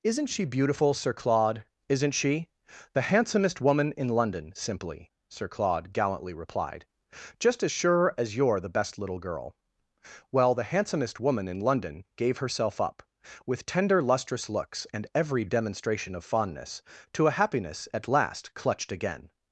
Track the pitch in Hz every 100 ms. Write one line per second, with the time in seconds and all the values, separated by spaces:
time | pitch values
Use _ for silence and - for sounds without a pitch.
0 | 214 240 294 - 165 127 139 139 143 139
1 | 135 - 123 113 110 110 - _ - 139
2 | 143 135 143 151 165 _ _ - - 135
3 | 123 202 233 214 196 - 131 143 147 -
4 | 127 117 113 90 78 - - 95 87 76
5 | 85 _ _ - 98 - 98 82 87 110
6 | 101 95 92 82 82 - 78 85 - _
7 | _ - - _ 233 247 170 - 175 175
8 | 180 - 117 107 135 101 90 95 101 -
9 | 95 92 90 78 62 _ _ _ _ _
10 | - - _ 131 123 123 117 180 208 165
11 | 117 - 127 120 92 92 110 135 87 73
12 | - - 120 127 127 - 110 - 98 -
13 | _ _ - - - 127 - 175 196 190
14 | 123 127 - 123 - 104 - - - 110
15 | 107 147 156 131 101 117 110 95 113 107
16 | - 90 - 113 101 71 60 - _ -
17 | - - 156 151 214 127 82 - - 110
18 | - 139 98 - - - 131 107 - 95
19 | 101 71 - _ _